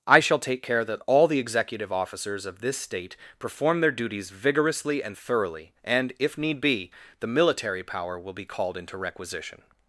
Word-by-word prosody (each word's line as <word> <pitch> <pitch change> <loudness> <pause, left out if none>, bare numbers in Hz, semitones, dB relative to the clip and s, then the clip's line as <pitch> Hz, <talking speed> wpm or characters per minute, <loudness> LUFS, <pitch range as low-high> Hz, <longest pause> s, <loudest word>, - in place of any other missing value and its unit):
I - - +12
shall 155 -1 +4
take 130 -1 -3
care 115 -1 +2
that - - -5
all 140 +6 +8
the 150 -4 +2
executive 115 -3 -2
officers 100 +2 -4
of 90 - -10
this 130 +4 -2
State 90 -8 -7 0.2
perform 165 +4 0
their 160 -1 +6
duties 105 -7 -5
vigorously 145 +6 +1
and 105 -3 -9
thoroughly, 80 -1 -2
and, 125 +2 +2
if 150 - -1
need 155 -2 -1
be, 120 -12 +2 0.3
the - - -5
military 95 -1 +2
power 90 +1 -6
will 95 +2 -11
be 100 0 -10
called 90 0 -4
into 85 -1 -11
requisition. - - -8
120 Hz, 180 wpm, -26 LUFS, 95-145 Hz, 0.3 s, I